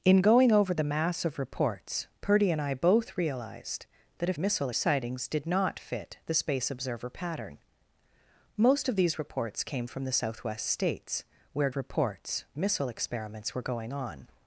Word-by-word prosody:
In 185 0 +8
going 235 +5 +8
over 205 -3 +5
the 155 -3 0
mass 155 +4 0
of 160 - -2
reports, 130 - -2
Purdy 205 -1 +5
and 160 -3 +1
I 145 -2 -1
both 185 - +3
realized 130 -9 -4 0.3
that 175 - -1
a - - +2
missile 160 -7 +1
sightings 125 -1 0
did 155 -1 -2
not 185 +2 +1
fit - - -8
the 160 - -2
space 140 -4 +1
observer 125 -2 -5
pattern. 165 - -7 1.0
Most 260 +5 +5
of 250 - +1
these 175 -4 +3
reports 115 -7 -3
came 125 -4 -4
from 135 +2 -6
the 130 - -3
southwest 110 -2 -1
states, - - -1 0.3
where 140 -1 +1
reports 135 -2 -2
missile 155 -8 +1
experiments 110 -2 -5
were 125 - -2
going 120 0 -4
on. 120 - -6
145 Hz, 160 wpm, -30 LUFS, 125-180 Hz, 1.0 s, In